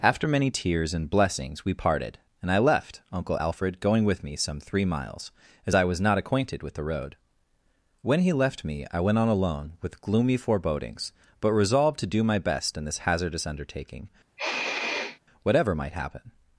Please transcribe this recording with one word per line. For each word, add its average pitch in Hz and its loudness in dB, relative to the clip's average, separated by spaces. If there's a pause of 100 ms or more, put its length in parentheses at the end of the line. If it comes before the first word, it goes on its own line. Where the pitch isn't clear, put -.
After 107 4
many 139 2
tears 82 0
and 80 -4
blessings, 76 0
we 92 0
parted, 69 -2 (220)
and 87 -4
I 95 4
left, 123 0 (100)
Uncle 90 -2
Alfred 87 -2
going 107 2
with 101 2
me 73 -8
some 73 -6
three 98 -2
miles, 71 -4 (340)
as 98 2
I 92 6
was 90 0
not 104 4
acquainted 127 -2
with 73 -10
the 73 -6
road. 71 -6 (880)
When 156 2
he 180 4
left 135 0
me 73 -6
I 85 -2
went 104 4
on 113 4
alone 82 0
with - -8
gloomy 120 2
forebodings, 80 -2 (260)
but 107 2
resolved 123 4
to 107 -2
do 107 2
my 107 4
best 78 -2
in 76 -6
this - -6
hazardous 85 0
undertaking, 73 -10 (1300)
whatever 113 2
might 71 -4
happen. 67 -10 (260)